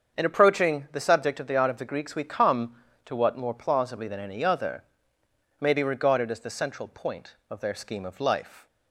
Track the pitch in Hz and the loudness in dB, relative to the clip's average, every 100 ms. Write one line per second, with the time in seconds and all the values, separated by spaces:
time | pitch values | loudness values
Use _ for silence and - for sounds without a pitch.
0 | _ - 160 - 202 196 175 147 143 143 | _ -4 -2 8 6 8 0 0 -6 -4
1 | - 165 143 135 139 135 131 120 127 143 | 2 4 2 -4 -2 2 2 0 -6 -6
2 | 147 156 147 - 220 123 117 - _ _ | -6 -8 -8 2 4 4 -2 -10 _ _
3 | - 123 117 120 123 117 - 139 123 113 | -10 0 0 0 -8 -6 -2 0 0 -6
4 | 110 98 101 101 170 175 87 64 _ _ | -8 -8 -10 -4 -2 0 -4 -8 _ _
5 | _ _ _ _ _ _ 143 143 135 131 | _ _ _ _ _ _ 0 0 0 0
6 | 139 131 117 113 113 - 143 - 107 - | 2 2 0 -6 -8 -6 -6 -6 -14 -8
7 | 156 87 - _ _ 107 104 98 - 104 | -8 -8 -16 _ _ -8 -6 -6 -8 -8
8 | 92 - 135 95 - - _ _ _ | -8 -4 0 0 -4 -20 _ _ _